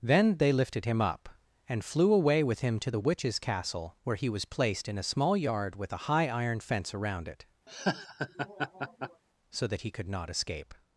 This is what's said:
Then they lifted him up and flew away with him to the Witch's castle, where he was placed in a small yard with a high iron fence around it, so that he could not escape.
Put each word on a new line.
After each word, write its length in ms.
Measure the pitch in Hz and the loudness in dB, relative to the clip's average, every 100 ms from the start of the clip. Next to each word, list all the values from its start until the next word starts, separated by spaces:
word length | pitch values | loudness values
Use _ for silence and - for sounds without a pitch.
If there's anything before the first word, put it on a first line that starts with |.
Then 340 | 117 160 220 170 | 6 6 6 6
they 140 | 143 | 4
lifted 340 | 135 131 110 | 6 2 0
him 140 | 117 113 | 0 2
up 300 | 101 - - - _ _ - | 2 0 -10 -20 _ _ -4
and 160 | 117 | -4
flew 260 | - 147 185 | -2 2 6
away 320 | 208 147 151 | 6 6 4
with 180 | 139 110 | 2 2
him 180 | 127 110 | 0 0
to 120 | - | 0
the 120 | 110 | 0
Witch's 360 | 113 175 127 - | 0 0 -2 -2
castle, 600 | - 98 90 90 82 _ | -2 -2 -2 -6 -8 _
where 120 | - | -6
he 140 | 107 127 | -2 0
was 160 | 104 | -2
placed 420 | - - 120 98 - | -4 0 0 0 -4
in 100 | 101 | -4
a 60 | |
small 320 | - - 151 | -2 0 2
yard 400 | 202 139 107 101 | 2 0 -2 -4
with 160 | 98 98 | -6 -8
a 140 | 90 - | -6 0
high 200 | 151 156 | 0 2
iron 340 | 120 120 113 | 0 -2 -2
fence 320 | - 110 87 | -2 -4 -2
around 340 | 101 104 92 82 | -4 -4 -4 -8
it, 180 | - - _ - - 190 - - - 147 - - - 139 185 - - 131 - _ _ _ | -12 -18 _ -20 -4 -4 -4 -12 -10 -8 -6 -8 -6 -8 -6 -10 -8 -12 -12 _ _ _
so 180 | - 113 | -4 -2
that 140 | 104 | -2
he 100 | 110 | -6
could 160 | - 95 | -8 -6
not 220 | 95 80 | -6 -4
escape. 440 | - - 76 76 - _ | -6 -6 -8 -10 -20 _